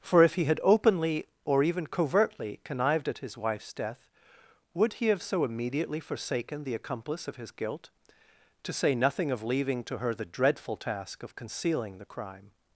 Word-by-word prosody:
For 170 -2 +8
if 165 0 +6
he 175 -3 +1
had 155 +2 +2
openly 190 -7 +5 0.2
or 140 -1 +4
even 170 +1 0
covertly 170 - +1
connived 145 +5 +1
at - - -2
his 130 -5 -9
wife's 110 -2 -3
death, - - -6 0.7
would 210 +5 +3
he 230 - -1
have 205 -4 +4
so 200 -4 0
immediately 130 +7 -2
forsaken 150 -1 -4
the 130 -4 -3
accomplice 130 +7 -6
of - - -6
his 120 -4 -11
guilt, - - -6 0.7
to - - -5
say 140 - +3
nothing 140 +5 +2
of 120 -4 -3
leaving 130 +1 0
to - - -5
her 120 -1 -1
the - - -7
dreadful 85 - +1
task - - -6
of - - -12
concealing 115 - -3
the 100 - -14
crime? 100 -1 -11
140 Hz, 180 wpm, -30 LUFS, 120-170 Hz, 0.7 s, For